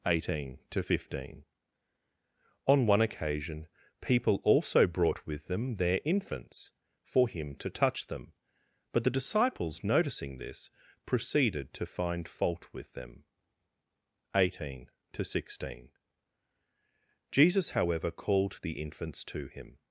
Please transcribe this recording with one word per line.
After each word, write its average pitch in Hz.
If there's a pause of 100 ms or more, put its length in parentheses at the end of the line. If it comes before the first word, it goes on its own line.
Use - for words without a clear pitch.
Eighteen 78 (140)
to 95
fifteen - (1200)
On 135
one 104
occasion 78 (320)
people 120
also 127
brought 82
with 76
them 113
their 90
infants, - (320)
for 123
Him 76
to -
touch -
them; 65 (600)
but 120
the 127
disciples, 170
noticing 104
this, 62 (380)
proceeded 113
to -
find 87
fault -
with -
them. 64 (1120)
Eighteen 76 (280)
to 98
sixteen 65 (1400)
Jesus 175
however 85
called 98
the 82
infants 78
to 71
Him. 60 (120)